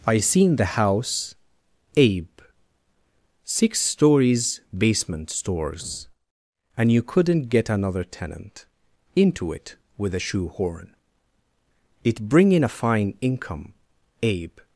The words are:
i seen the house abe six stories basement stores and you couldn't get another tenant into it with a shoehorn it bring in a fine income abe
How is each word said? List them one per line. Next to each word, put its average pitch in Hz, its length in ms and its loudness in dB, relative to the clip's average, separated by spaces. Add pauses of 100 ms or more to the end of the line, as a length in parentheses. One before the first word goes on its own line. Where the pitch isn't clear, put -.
i 113 120 2
seen 180 380 4
the 113 100 2
house 104 680 -2 (600)
abe 98 320 4 (1160)
six - 360 0
stories 127 840 2 (140)
basement 95 540 -2
stores - 800 -6 (720)
and 117 120 2
you 117 120 4
couldn't 170 480 0
get 113 180 2
another 98 380 -2
tenant - 600 -14 (480)
into 180 380 2
it - 240 -14 (200)
with 101 180 -4
a 90 40 -4
shoehorn 87 720 -6 (1120)
it 113 240 -2
bring 185 240 6
in 165 100 4
a 123 60 0
fine 107 540 -2
income 123 500 -6 (480)
abe 90 380 -4 (160)